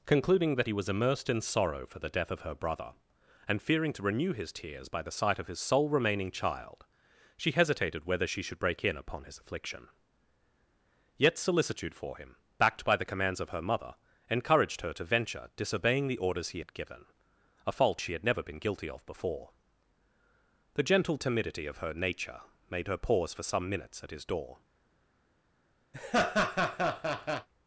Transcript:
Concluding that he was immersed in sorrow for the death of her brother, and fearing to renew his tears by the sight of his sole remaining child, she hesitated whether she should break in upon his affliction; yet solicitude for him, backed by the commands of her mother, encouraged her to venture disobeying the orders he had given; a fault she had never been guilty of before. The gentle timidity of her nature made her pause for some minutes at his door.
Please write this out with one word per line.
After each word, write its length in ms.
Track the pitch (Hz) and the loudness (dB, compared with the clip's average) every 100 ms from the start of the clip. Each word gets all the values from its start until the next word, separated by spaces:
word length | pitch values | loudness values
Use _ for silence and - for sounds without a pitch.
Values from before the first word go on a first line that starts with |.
Concluding 500 | - 147 147 185 165 | 4 2 6 4 4
that 120 | 127 | 2
he 80 | 113 | 0
was 160 | 101 98 | 0 0
immersed 400 | 98 123 135 - | 2 2 2 0
in 120 | 117 | -2
sorrow 440 | - 117 90 71 64 | 0 2 2 0 -10
for 120 | - | -8
the 100 | - | -4
death 220 | 92 82 | -2 -2
of 100 | 92 | -4
her 140 | 85 | -6
brother, 380 | 73 82 80 58 - _ _ _ - - | -4 -2 -2 -6 -14 _ _ _ -14 -2
and 160 | 104 | -2
fearing 300 | - 160 156 | 2 2 2
to 80 | 127 | 0
renew 300 | 101 110 180 | 0 2 0
his 200 | 107 82 | -2 -6
tears 360 | - 82 69 67 | -8 -10 -10 -6
by 140 | 85 | -6
the 80 | 80 | -4
sight 280 | - 104 95 | 0 2 2
of 100 | 92 | -2
his 120 | 87 | -6
sole 280 | - 135 147 | 2 4 4
remaining 420 | 143 110 101 95 | 2 2 2 -2
child, 540 | - 92 67 55 - - _ _ _ - - | -2 -2 -2 -10 -18 -20 _ _ _ -20 -4
she 140 | 165 | 0
hesitated 540 | 165 160 139 87 82 | 4 4 4 0 -2
whether 220 | 87 90 90 | 0 2 2
she 160 | - | -2
should 160 | - 90 | -6 0
break 260 | 92 85 | 0 2
in 120 | 104 73 | 0 -2
upon 280 | - 80 | -8 -10
his 140 | 69 - | -10 -16
affliction; 500 | - 85 - - 60 _ _ _ _ _ _ _ _ _ _ _ _ _ | -10 -8 -8 -10 -14 _ _ _ _ _ _ _ _ _ _ _ _ _
yet 200 | 139 - | 4 4
solicitude 580 | - 175 - - 85 | 2 2 2 -2 -6
for 220 | - 71 64 | -6 -10 -10
him, 200 | 67 - _ _ | -16 -20 _ _
backed 260 | 110 - | 4 4
by 100 | - | 2
the 100 | 104 | 2
commands 360 | 92 95 95 92 | 2 0 0 0
of 80 | 85 | -4
her 140 | 85 | -4
mother, 340 | 92 113 62 - _ _ _ | 0 -2 -2 -16 _ _ _
encouraged 520 | 117 - 156 98 - | -2 4 4 4 0
her 100 | 85 | -6
to 120 | 73 | -6
venture 460 | 87 117 113 69 58 - | 0 0 0 -8 -12 -6
disobeying 500 | 104 101 117 131 139 | -4 0 2 2 0
the 120 | 131 | 0
orders 320 | 92 87 82 | 0 0 -4
he 100 | 87 | -8
had 160 | 78 | -10
given; 320 | - 78 62 - _ _ _ _ _ - | -10 -10 -12 -20 _ _ _ _ _ -6
a 60 | |
fault 300 | - 127 90 | 4 4 4
she 140 | - | -4
had 100 | 82 | 0
never 180 | 110 123 | 0 0
been 160 | - 78 | -2 -4
guilty 320 | 107 95 78 | -4 -2 -6
of 160 | 67 - | -10 -14
before. 440 | 73 90 71 60 _ _ _ _ _ _ _ _ _ _ _ _ | -4 -4 -4 -10 _ _ _ _ _ _ _ _ _ _ _ _
The 80 | - | -2
gentle 360 | 139 196 175 147 | 4 4 4 0
timidity 500 | 135 117 95 - 73 | 2 0 0 -4 -8
of 100 | - | -6
her 160 | 85 | -6
nature 460 | 78 92 87 - 60 - _ _ | 0 -2 -2 -8 -10 -18 _ _
made 200 | 90 87 | -4 -2
her 100 | 92 | -2
pause 340 | - 107 82 | 2 2 2
for 120 | - | -4
some 260 | - 98 90 | -4 -2 -2
minutes 320 | 98 60 - | -4 -6 -16
at 80 | - | -12
his 140 | 78 | -12
door. 340 | - 90 64 64 _ _ _ _ _ _ _ _ _ _ _ _ _ - - 233 - 214 175 - 165 - 170 - 160 135 - 139 - _ | -4 -4 -6 -16 _ _ _ _ _ _ _ _ _ _ _ _ _ -16 0 2 2 2 0 0 -2 0 -2 -2 -6 -4 -4 -6 -8 _